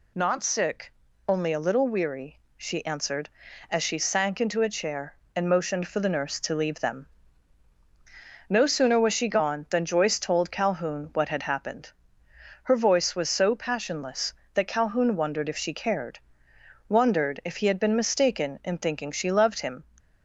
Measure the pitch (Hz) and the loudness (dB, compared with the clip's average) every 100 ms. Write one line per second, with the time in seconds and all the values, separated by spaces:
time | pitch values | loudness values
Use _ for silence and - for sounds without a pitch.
0 | _ 180 180 262 - - 165 - - _ | _ -2 0 0 -2 0 0 -2 -16 _
1 | _ _ - 190 170 156 160 226 269 214 | _ _ -2 0 2 0 2 2 2 0
2 | 160 135 139 - _ _ - 170 156 147 | -2 -4 -12 -18 _ _ -6 -6 -4 -6
3 | - 143 151 _ - - - 165 - 160 | -4 -4 -6 _ -20 -20 -4 -2 -2 -2
4 | - 196 196 190 220 208 220 - 160 143 | 0 0 0 -2 -2 0 -2 -2 -6 -6
5 | 143 - _ - 175 180 180 185 175 208 | -10 -16 _ -4 2 2 2 -4 -2 -2
6 | 196 156 143 - - 156 156 151 123 127 | 0 0 -2 -6 -4 -2 -2 -2 -4 -4
7 | 135 - - _ _ _ _ _ _ _ | -16 -20 -20 _ _ _ _ _ _ _
8 | - - - - - 208 285 - 254 233 | -20 -20 -20 -20 0 4 4 4 4 6
9 | 226 - 233 220 151 147 147 175 170 175 | 4 2 0 2 0 -2 -2 -2 2 2
10 | 208 - - 175 175 - 196 175 165 147 | 4 2 0 0 0 0 0 0 -4 -6
11 | 151 - 147 147 - 139 123 - - _ | -4 -2 -2 -2 -4 -4 -6 -12 -18 _
12 | _ _ _ - - - - 247 220 180 | _ _ _ -20 -20 -14 0 4 6 4
13 | - 180 160 - 196 226 - 240 - 160 | 2 -4 -4 2 2 2 -4 -6 -4 -6
14 | 131 - - - _ - 196 226 226 226 | -8 -6 -8 -8 _ -2 0 0 0 2
15 | 247 185 151 151 143 147 - 156 233 175 | 2 2 0 -2 -4 -4 -6 -4 -4 -4
16 | 120 - _ _ _ - - - _ 214 | -6 -14 _ _ _ -20 -20 -20 _ 4
17 | 247 175 143 139 170 - 202 190 214 220 | 4 4 0 -2 -8 -2 0 2 2 2
18 | 220 - 269 220 143 139 - 175 165 151 | 0 2 2 2 -4 -4 -6 -2 -2 -4
19 | 147 - 180 190 220 - 139 127 - _ | -6 -4 0 4 2 0 -8 -10 -18 _
20 | _ _ | _ _